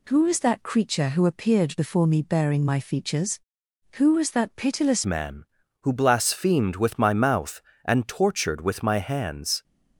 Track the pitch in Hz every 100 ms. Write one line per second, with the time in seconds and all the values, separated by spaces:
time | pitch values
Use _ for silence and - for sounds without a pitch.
0 | - 285 330 330 247 220 - 233 202 -
1 | 139 151 175 - 226 220 156 - 156 180
2 | 165 156 143 165 147 147 143 139 - 139
3 | - 147 175 - _ _ _ _ _ -
4 | 294 320 311 247 214 - 262 - 294 240
5 | 98 80 73 71 - _ _ _ 135 127
6 | 135 120 - - 185 170 98 87 110 -
7 | 107 104 131 113 71 - _ _ - 123
8 | 113 - 196 - - 76 85 - 110 107
9 | 92 139 95 73 - - _ _ _